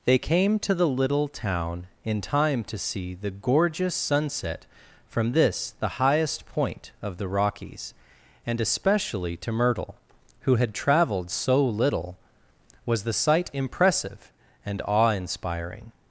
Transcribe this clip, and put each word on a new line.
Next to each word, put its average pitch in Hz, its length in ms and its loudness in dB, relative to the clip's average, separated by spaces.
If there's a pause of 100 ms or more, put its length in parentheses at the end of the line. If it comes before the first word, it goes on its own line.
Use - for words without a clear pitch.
They 127 120 6
came 190 420 2
to - 140 0
the 175 140 4
little 139 400 2
town 87 580 -2 (180)
in 107 180 0
time 143 440 0
to - 120 -8
see 90 360 -4
the 101 160 -6
gorgeous 156 640 0
sunset 143 720 -2 (420)
from 117 260 0
this, 135 460 2
the - 200 -4
highest 147 480 0
point - 440 -4 (120)
of 95 140 -6
the 98 100 -4
Rockies, 98 680 -4 (520)
and 117 140 -2
especially 110 760 0
to - 140 -6
Myrtle, 117 460 0 (440)
who 131 140 4
had 113 180 0
traveled 127 560 2
so 135 340 2
little, 107 540 0 (680)
was 113 180 0
the 113 100 -2
sight 165 400 2
impressive - 760 0 (380)
and 98 220 -4
awe 110 240 4
inspiring. 90 800 -4 (200)